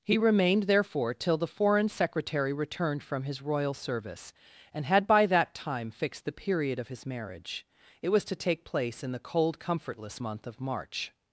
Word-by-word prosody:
He 210 +1 +4
remained, 210 -3 +5
therefore, 200 - +3
till 165 +4 +1
the 170 +1 -1
Foreign 210 +3 +3
Secretary 160 -8 -1
returned 150 +1 -2
from 135 -2 -4
his 140 0 -6
royal 145 -1 -1
service, 120 -6 -7 0.4
and 150 -1 -5
had 195 +7 +5
by 210 0 +8
that 175 -3 +4
time 120 -6 -5
fixed 135 +7 -6
the 150 - -2
period 150 -7 -1
of 125 - -6
his 125 -3 -12
marriage. 115 -8 -8 0.3
It - - -2
was 210 +1 +4
to 190 - -4
take 170 -1 -1
place 120 0 -3
in 130 - -4
the 125 - -5
cold 165 +1 0
comfortless 125 -11 -5
month 110 -1 -7
of 120 +2 -12
March. 130 -1 -4
150 Hz, 185 wpm, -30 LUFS, 130-185 Hz, 0.4 s, by